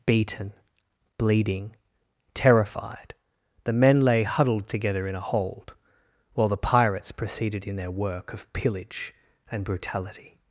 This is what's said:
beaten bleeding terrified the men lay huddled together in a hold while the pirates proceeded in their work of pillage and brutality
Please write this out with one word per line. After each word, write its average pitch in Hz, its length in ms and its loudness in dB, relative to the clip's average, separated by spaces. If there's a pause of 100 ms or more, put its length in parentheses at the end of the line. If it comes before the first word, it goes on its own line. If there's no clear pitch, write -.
beaten 110 480 0 (640)
bleeding 107 580 0 (580)
terrified - 800 2 (500)
the 117 100 -2
men 135 280 6
lay 120 220 4
huddled 110 440 0
together 101 400 -2
in 95 80 -6
a 92 40 -8
hold - 540 -4 (600)
while 110 140 2
the 101 100 0
pirates 110 540 0
proceeded 104 560 -6
in 101 80 -6
their 92 160 -6
work 92 420 -6
of - 200 -16
pillage - 600 -6 (380)
and 104 120 -6
brutality 95 720 -8 (140)